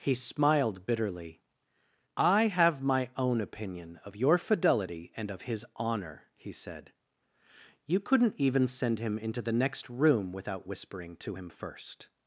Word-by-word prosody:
He 135 - +2
smiled 125 -6 +2
bitterly. 90 -9 -3 0.7
"I 215 +4 +5
have 170 -7 +4
my 130 -2 +1
own 125 -3 +1
opinion 90 -5 -9
of 100 0 -12
your 140 +10 +5
fidelity 95 - +1
and 105 -2 -6
of 95 -2 -8
his 115 -1 -5
honor," 110 -8 -4
he - - -11
said. - - -11 0.9
"You 180 +7 +2
couldn't 240 +1 +3
even 135 -2 +3
send 120 -3 -1
him 110 -2 -2
into 110 +2 -4
the 115 - -3
next 130 +2 0
room 120 -8 +3
without 95 0 -7
whispering 90 -3 -9
to 100 - -7
him 90 -1 -11
first. - - -12
115 Hz, 150 wpm, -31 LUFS, 95-135 Hz, 0.9 s, I